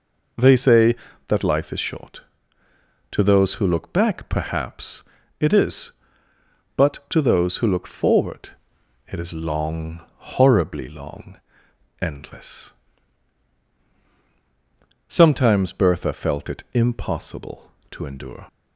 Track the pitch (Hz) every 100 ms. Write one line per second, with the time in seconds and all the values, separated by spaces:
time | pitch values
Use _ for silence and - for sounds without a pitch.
0 | _ _ _ - 131 127 - 117 113 113
1 | - _ - 104 92 78 - 82 - -
2 | - - _ _ _ _ _ _ _ _
3 | _ - 101 101 95 - 95 82 - 180
4 | 226 - - - - 82 62 - - -
5 | _ _ _ _ 151 208 90 - - _
6 | _ _ _ _ _ _ _ - 143 -
7 | _ 165 135 92 90 - 110 90 - -
8 | 175 214 101 - - - _ _ _ _
9 | _ 87 85 82 80 78 78 80 80 82
10 | - _ - - 135 107 80 76 65 78
11 | 73 - - 95 _ _ _ _ _ _
12 | 87 71 - - - - - _ _ _
13 | _ _ _ _ _ _ _ _ _ _
14 | _ _ _ _ _ _ _ _ _ _
15 | _ - 165 139 123 101 92 - 92 87
16 | 87 71 85 73 - 71 - 120 120 120
17 | - 80 - - - - _ _ _ -
18 | 76 67 67 53 87 _ _